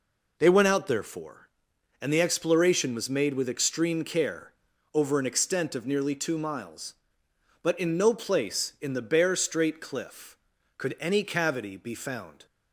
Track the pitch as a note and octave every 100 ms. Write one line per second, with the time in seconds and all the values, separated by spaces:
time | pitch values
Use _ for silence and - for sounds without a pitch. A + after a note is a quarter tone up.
0 | _ _ _ _ D#3+ F#3+ G3 G3 - A2+
1 | - F2+ D#2 - _ _ _ _ _ _
2 | C3+ D#3 E3+ - D#3+ E3 F3+ E3 C3+ A#2
3 | A2 C#3 D3 C3 B2+ A#2+ - - E3+ E3
4 | D#3 E3+ B2+ E2 - _ _ _ _ D3+
5 | C#3+ C#3+ C3 - - F#3 D#3 C3 A#2+ C#3+
6 | C#3 C#3 - D#3+ D#3 C#3+ F#2 D#2 - _
7 | _ _ _ _ _ _ E3 - F3 E3
8 | G#3+ A#3 - F#3 G2+ - - _ C#3+ B2+
9 | A2 D#3 F3+ F3 - D#3+ D#3+ D3+ - C3
10 | F#2+ - - - _ _ _ - C3+ -
11 | D#3+ G#3 F#3+ F3 E3 B2+ G#2 F#2+ A#2+ A2+
12 | C#3+ B2 F2 - - _ _